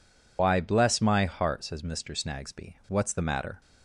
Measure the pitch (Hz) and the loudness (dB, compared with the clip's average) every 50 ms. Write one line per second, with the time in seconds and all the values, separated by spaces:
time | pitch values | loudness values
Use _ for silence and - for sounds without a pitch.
0 | _ _ _ _ _ _ _ - 92 92 92 92 82 - 101 113 120 117 - - | _ _ _ _ _ _ _ 2 4 4 4 2 2 2 4 4 4 4 4 2
1 | 110 107 104 101 98 87 - - 92 80 69 - - - 85 76 80 85 80 - | 4 4 4 4 2 2 0 0 0 0 0 -2 -8 -10 -10 -6 -6 -6 -6 -6
2 | - - 76 - - 80 73 69 69 - - - - - - _ _ - 95 101 | -8 -8 -8 -6 -6 -6 -6 -8 -10 -12 -14 -14 -16 -16 -18 _ _ -2 -2 0
3 | 101 - - - 85 78 71 65 - - - - _ _ _ _ | 0 0 -2 -2 -2 0 -2 -2 -4 -6 -10 -14 _ _ _ _